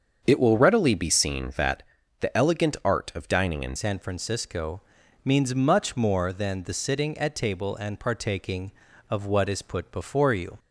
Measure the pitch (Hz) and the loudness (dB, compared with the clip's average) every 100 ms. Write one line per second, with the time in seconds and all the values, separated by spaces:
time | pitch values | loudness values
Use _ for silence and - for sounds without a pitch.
0 | _ _ - 143 120 110 151 226 156 92 | _ _ 2 4 6 6 6 6 2 2
1 | 82 - 76 69 65 - 69 67 - _ | 2 0 0 -2 -6 -2 0 -2 -10 _
2 | _ _ - - 165 165 160 - 98 85 | _ _ -2 2 2 2 0 0 0 0
3 | - 87 - 92 95 76 65 65 107 98 | -2 -12 0 0 0 -2 -6 -4 -4 -4
4 | - 90 - 113 - 90 78 90 _ _ | -8 -8 -6 -6 -6 -6 -6 -8 _ _
5 | _ _ 131 139 127 127 135 196 - - | _ _ 2 2 2 2 2 2 0 0
6 | 110 95 90 92 101 95 87 - - 139 | 2 2 0 -2 -4 -4 -6 -6 -4 -2
7 | 151 156 151 - 113 92 101 104 104 101 | -2 -4 -6 -2 -4 -2 -6 -6 -8 -6
8 | - 117 - 95 - 92 95 _ _ - | -4 -4 -4 -4 -4 -6 -6 _ _ -20
9 | _ 110 101 101 98 98 - 92 - 95 | _ -6 0 2 2 -2 -4 -8 -6 -10
10 | - 139 143 104 87 107 _ | -4 0 2 0 -4 -14 _